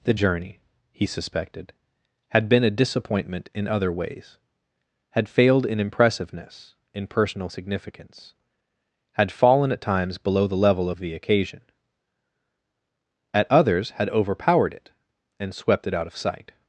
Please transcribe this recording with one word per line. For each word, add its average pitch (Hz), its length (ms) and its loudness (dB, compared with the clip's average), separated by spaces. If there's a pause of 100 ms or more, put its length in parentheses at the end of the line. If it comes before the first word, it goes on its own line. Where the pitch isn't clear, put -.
The 120 100 2
journey, 92 480 -2 (320)
he 101 140 -2
suspected, - 640 -8 (560)
had 110 180 2
been 120 160 4
a 110 80 2
disappointment 104 800 -4
in 104 140 -6
other 95 240 -2
ways, - 480 -10 (720)
had 110 180 -2
failed 127 380 4
in 107 140 -2
impressiveness, 101 960 -2 (180)
in 101 140 -8
personal 98 400 -2
significance; - 880 -12 (800)
had 101 180 0
fallen 135 420 4
at 101 80 -6
times 92 380 -2
below 98 280 0
the 95 160 0
level 90 280 2
of 85 100 -6
the 87 140 -8
occasion, 98 480 -2 (1700)
at 104 160 2
others 113 420 2
had - 180 -4
overpowered 107 640 0
it - 180 -20 (480)
and 98 160 -8
swept - 320 0
it 92 60 -4
out 85 140 -4
of - 100 -16
sight. - 340 -8 (180)